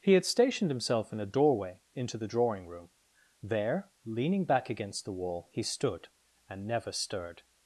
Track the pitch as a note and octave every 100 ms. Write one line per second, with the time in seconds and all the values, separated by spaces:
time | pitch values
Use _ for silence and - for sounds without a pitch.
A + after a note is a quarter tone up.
0 | - F#3 F#3 - B3+ - F#3 B2+ - A#2
1 | G#2 G#2+ G2 C3+ D3 A#2 F#2 F2+ _ -
2 | B2 A2+ G#2+ A#2 A#2+ G2 F2 F2 F2 _
3 | _ _ _ _ G2+ G#2+ G#2+ E3+ - _
4 | A2+ A2 C#3+ G3 D#3 C3 - A2+ G2+ -
5 | - F#2 F2+ F2 - - G#2+ - C3 F2
6 | - _ _ _ _ G2 G2+ A#2 G2+ -
7 | - G2+ F2 F2 _ _